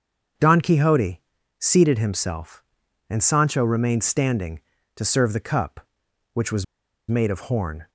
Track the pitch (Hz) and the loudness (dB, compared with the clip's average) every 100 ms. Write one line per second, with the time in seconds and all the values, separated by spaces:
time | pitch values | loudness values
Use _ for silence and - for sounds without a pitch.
0 | _ _ _ _ 156 170 - 156 156 151 | _ _ _ _ 4 4 4 2 4 2
1 | 92 90 _ _ _ _ - 180 156 117 | 0 -6 _ _ _ _ 0 4 4 2
2 | 107 95 92 80 80 - _ _ _ _ | -2 -2 -6 -8 -12 -20 _ _ _ _
3 | _ 110 - 151 151 139 117 113 120 117 | _ -4 0 2 2 0 0 0 0 -2
4 | - - 131 120 85 82 _ _ _ - | -2 -2 -2 -2 -6 -10 _ _ _ -10
5 | 107 139 120 107 - 147 76 - _ _ | -4 0 0 0 -4 -4 -4 -10 _ _
6 | _ _ _ 120 113 107 92 _ _ _ | _ _ _ -6 -4 -4 -6 _ _ _
7 | - 117 110 92 - 120 87 78 - | -6 -2 -2 -4 -4 -4 -4 -8 -14